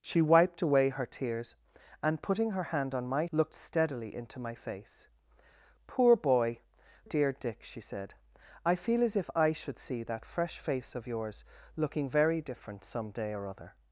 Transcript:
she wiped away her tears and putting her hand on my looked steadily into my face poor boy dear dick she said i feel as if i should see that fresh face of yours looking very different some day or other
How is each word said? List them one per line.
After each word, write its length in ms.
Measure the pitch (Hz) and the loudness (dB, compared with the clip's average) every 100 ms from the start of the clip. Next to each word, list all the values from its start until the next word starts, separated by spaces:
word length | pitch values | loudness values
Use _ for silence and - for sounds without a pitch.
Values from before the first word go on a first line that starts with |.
she 200 | - 170 | 0 2
wiped 400 | 151 165 175 - | 6 8 6 2
away 280 | 160 139 135 | 4 4 4
her 160 | 131 | 0
tears 500 | 127 - 123 117 120 - _ - - - | -6 -4 -4 -4 -6 -12 _ -20 -20 -4
and 200 | 151 156 | -2 -2
putting 300 | - 196 226 | -2 0 0
her 120 | 190 | -2
hand 320 | 170 151 135 | -2 -2 -2
on 120 | 131 123 | -4 -2
my 180 | 135 170 | -2 0
looked 240 | 156 156 | 2 0
steadily 600 | - - 165 160 127 113 | -2 -2 0 0 -2 -6
into 240 | - 117 127 | -8 -10 -8
my 160 | 120 | -8
face 540 | 117 - 101 107 - - _ _ _ _ _ _ _ - | -8 -8 -8 -10 -14 -14 _ _ _ _ _ _ _ -8
poor 280 | - 247 | 4 6
boy 460 | 233 143 127 117 117 _ _ - - | 6 6 4 2 -4 _ _ -20 -20
dear 300 | - 151 143 | -2 2 2
dick 300 | 131 120 107 | 0 -6 -6
she 180 | - 113 | -12 -10
said 340 | - 104 98 - _ - - - | -8 -8 -10 -14 _ -20 -20 -4
i 100 | 170 | 0
feel 280 | 180 - 233 | 0 2 2
as 120 | 240 | 2
if 140 | 202 - | 0 -2
i 180 | 165 156 | 2 2
should 260 | 156 - - | 2 -6 -6
see 240 | - 120 | -4 -4
that 220 | 113 113 | -4 -8
fresh 340 | - - 175 - | -6 -4 -4 -4
face 360 | - 131 - | -4 -2 -4
of 120 | 123 117 | -8 -6
yours 380 | 113 107 - - - - - | -4 -4 -8 -14 -20 -14 -4
looking 320 | 147 156 139 | -2 -2 0
very 320 | 151 156 165 | 4 4 2
different 420 | 151 120 - 101 | -4 -10 -10 -8
some 280 | - 123 110 | -4 -4 -4
day 220 | 110 107 | -4 -4
or 140 | 104 98 | -4 -6
other 280 | 98 90 _ _ | -10 -16 _ _